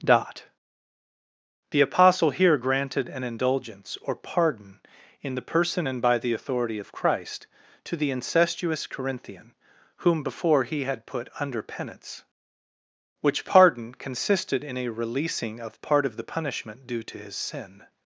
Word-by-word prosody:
Dot - - +3 1.2
The 145 - +4
apostle 175 +3 +6
here 170 +2 +5
granted 135 0 -1
an 130 -2 -7
indulgence, 120 -4 -3
or - - -3
pardon, 115 - -2 0.4
in 135 -2 -5
the 125 - -5
person 170 -1 0
and 130 -2 -3
by 120 0 +4
the 120 +1 -2
authority 120 -2 -2
of 100 - -12
Christ, - - -2 0.4
to 170 - -5
the 150 -2 0
incestuous 165 +4 +1
Corinthian, 130 -1 -8 0.4
whom 165 -3 +2
before 150 0 +2
he 140 +2 -3
had 130 -4 -4
put 120 - -7
under 135 -6 -3
penance, - - -10 1.0
which - - +1
pardon 125 -11 +7
consisted 135 +3 -1
in 130 -4 -7
a 125 -1 -3
releasing 115 0 -3
of 115 -1 -11
part 145 -1 +3
of 125 -5 -3
the 115 - -7
punishment 130 -4 -6
due 120 -2 -4
to - - -11
his 100 -1 -11
sin. 100 -10 -7
130 Hz, 145 wpm, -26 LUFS, 120-150 Hz, 1.2 s, pardon